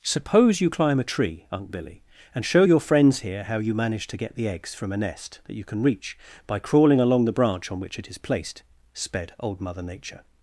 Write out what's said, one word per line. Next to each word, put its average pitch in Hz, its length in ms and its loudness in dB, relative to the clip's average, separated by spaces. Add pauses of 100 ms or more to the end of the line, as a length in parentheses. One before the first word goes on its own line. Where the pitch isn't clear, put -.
"Suppose 214 580 2
you 180 80 4
climb 147 300 2
a 127 40 0
tree, 85 480 -4
Unc' 95 180 -8
Billy, 80 320 -12 (320)
and 113 120 -6
show 175 180 4
your 175 180 6
friends 143 400 4
here 98 240 -8
how 110 160 -4
you 110 140 -2
manage 110 340 -4
to - 100 -12
get 107 180 -8
the 113 120 -4
eggs 90 260 -8
from 98 200 -8
a 101 40 -4
nest 101 480 -8
that - 100 -14
you 107 100 -12
can 110 180 -6
reach - 340 -2 (300)
by 104 120 -4
crawling 147 420 4
along 123 240 4
the 110 80 0
branch 104 380 -2
on 92 80 -6
which 92 200 -10
it 107 80 -16
is 117 100 -16
placed," - 460 -8 (300)
sped - 460 -10
Old 101 200 -8
Mother 90 240 -10
Nature. - 380 -14 (220)